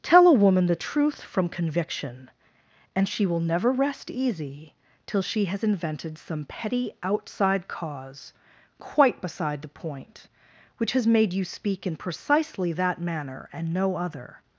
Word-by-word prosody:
Tell 355 Hz, +2 st, +10 dB
a 345 Hz, -, +10 dB
woman 195 Hz, -6 st, +6 dB
the 175 Hz, -1 st, +3 dB
truth 295 Hz, -, 0 dB
from 185 Hz, -2 st, -1 dB
conviction, 155 Hz, -7 st, -4 dB, 0.6 s
and 195 Hz, +1 st, +3 dB
she 200 Hz, +1 st, 0 dB
will 170 Hz, -1 st, 0 dB
never 170 Hz, +8 st, +2 dB
rest 275 Hz, +2 st, -1 dB
easy 155 Hz, -, -4 dB, 0.3 s
till 200 Hz, -2 st, 0 dB
she 205 Hz, +2 st, 0 dB
has 195 Hz, +1 st, -4 dB
invented 165 Hz, -7 st, -2 dB
some 155 Hz, -2 st, -7 dB
petty 245 Hz, -, -3 dB
outside 195 Hz, 0 st, 0 dB
cause 140 Hz, -4 st, -9 dB, 0.5 s
quite 280 Hz, -5 st, +4 dB
beside 155 Hz, -5 st, -4 dB
the 150 Hz, -, -11 dB
point 150 Hz, +6 st, -11 dB, 0.5 s
which 230 Hz, -3 st, 0 dB
has 255 Hz, -2 st, +1 dB
made 220 Hz, -4 st, +5 dB
you 190 Hz, 0 st, 0 dB
speak 195 Hz, +1 st, -5 dB
in 180 Hz, -, -1 dB
precisely 185 Hz, -, 0 dB
that 180 Hz, +1 st, 0 dB
manner 155 Hz, -6 st, -6 dB
and 165 Hz, 0 st, -4 dB
no 190 Hz, 0 st, +1 dB
other. 175 Hz, -8 st, -7 dB
180 Hz, 150 wpm, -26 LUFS, 160-215 Hz, 0.6 s, Tell